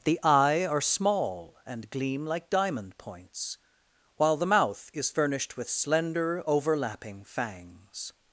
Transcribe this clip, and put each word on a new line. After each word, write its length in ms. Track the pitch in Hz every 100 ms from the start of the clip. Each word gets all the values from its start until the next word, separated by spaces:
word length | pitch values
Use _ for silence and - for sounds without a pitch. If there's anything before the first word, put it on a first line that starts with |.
The 160 | - 165
eye 420 | 165 143 143 156
are 160 | 180 147
small 760 | - - 196 202 117 90 85 _
and 240 | - 120 110
gleam 360 | 135 135 139
like 240 | 156 170 -
diamond 480 | 190 196 131 95 -
points, 600 | - 90 90 - - - _ _ _ _ _ _
while 180 | 156
the 120 | 151 175
mouth 420 | 208 120 101 -
is 180 | 156 131
furnished 460 | - 147 139 - -
with 120 | -
slender, 720 | - 143 156 165 165 165 175 156
overlapping 800 | 147 143 156 120 107 110 98
fangs. 880 | 101 - 117 92 87 87 92 - - _ _